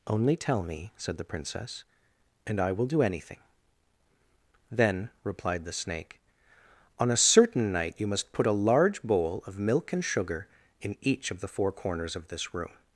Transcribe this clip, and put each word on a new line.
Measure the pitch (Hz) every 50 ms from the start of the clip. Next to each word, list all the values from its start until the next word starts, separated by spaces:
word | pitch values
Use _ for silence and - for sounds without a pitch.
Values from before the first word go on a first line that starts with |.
| _
'Only | - 107 107 113 135 160
tell | - - - 135 104 87
me,' | 82 80 80 85 107 _
said | - - - 85
the | - -
princess, | - - 82 69 - - - - - - - - _ _ _ _ _ _ _ _ _ _ _ _
'and | - 107 98
I | 92 95
will | 95 98 123
do | 131 156 156
anything!' | 131 101 90 80 - - - _ _ _ _ _ _ _ _ _ _ _ _ _ _ _ _ _ _ _ _ _ _ _ _ _ _ _
'Then,' | - 113 117 104 92 90 98 113 _ _ _
replied | 101 92 - - 92 87 87 80
the | 85 82
snake, | - - - 82 80 - _ - _ _ _ _ _ _ _ - - - - - _ _ _ _ -
'on | 120 123
a | 120
certain | 113 - - - 226 233 233 - 123 113 101
night | 92 85 82 82 -
you | - 107
must | 101 101 98 - _
put | - - 120
a | 113
large | 104 104 101 110 120 143 175 208 202 -
bowl | - 110 107 90 82 80 90 113 -
of | - 95 98
milk | 101 107 120 160 - - -
and | 180 175
sugar | - - 117 92 85 85 80 - _ _ _ _ _ _ _
in | - 104 101 _
each | - 135 131 - - -
of | 101 92
the | -
four | 98 - - 101 95
corners | 92 - - 98 87 82 82 82 -
of | 90 80
this | - 85 80 - - -
room. | 87 85 - - - _ _ _